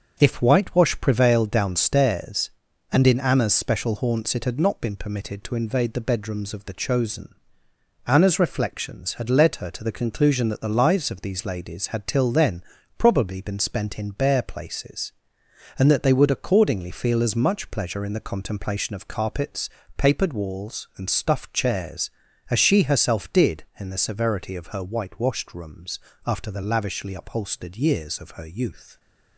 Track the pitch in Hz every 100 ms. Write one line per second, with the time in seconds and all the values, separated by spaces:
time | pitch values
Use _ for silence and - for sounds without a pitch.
0 | _ _ 143 - 117 160 196 180 170 -
1 | - 117 123 117 107 110 101 90 - 139
2 | 131 90 - 101 - _ _ _ _ 131
3 | 131 123 131 131 110 - - 110 120 107
4 | 123 113 110 120 131 123 190 - 113 101
5 | 104 104 - 101 - 120 113 127 120 117
6 | 113 117 107 107 101 104 - - - 123
7 | 113 95 - _ _ _ _ _ _ _
8 | - 139 190 170 175 - 113 - - -
9 | 90 - 113 131 160 - 87 - 110 -
10 | 120 - 147 127 117 107 107 110 135 185
11 | - 95 101 95 104 90 90 85 - 110
12 | - 139 123 131 143 87 - _ _ _
13 | 233 175 92 95 98 98 - 113 104 -
14 | 104 101 139 135 - - 82 - - -
15 | - _ _ _ _ _ - - 139 147
16 | 135 131 139 131 - 202 185 101 87 -
17 | 120 117 117 113 143 202 - - 87 101
18 | 101 104 - 98 - 107 - 101 - 101
19 | - - 110 - 143 - - - _ -
20 | 143 143 185 120 98 95 104 - - -
21 | 95 - - 143 - - 127 101 82 71
22 | - _ _ _ - 120 - 202 139 143
23 | - 110 - 185 135 80 - - 95 95
24 | - 104 117 101 - 90 82 101 92 113
25 | 95 - 123 - - 87 82 - 92 -
26 | - _ - 107 - 98 101 113 101 -
27 | 98 92 - 117 101 - 90 95 156 107
28 | 76 - 82 - 80 92 117 - - -
29 | _ _ _